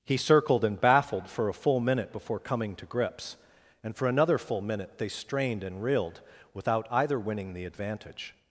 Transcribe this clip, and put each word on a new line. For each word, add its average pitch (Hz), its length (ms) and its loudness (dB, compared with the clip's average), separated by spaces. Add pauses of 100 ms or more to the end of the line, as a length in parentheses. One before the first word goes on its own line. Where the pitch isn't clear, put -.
He 135 140 0
circled 139 480 4
and 104 140 -2
baffled 123 500 4
for 110 200 -2
a 95 40 -4
full 135 260 0
minute 120 320 0
before 104 280 -6
coming 110 360 -4
to - 100 -16
grips; - 520 -4 (460)
and 110 120 -8
for 131 120 0
another 143 320 4
full 107 220 -4
minute 101 360 -4
they 107 120 -4
strained 123 540 -4
and 95 200 -8
reeled 113 380 0 (340)
without 113 340 0
either 135 300 2
winning 101 340 -4
the 90 120 -8
advantage. 101 680 -8 (160)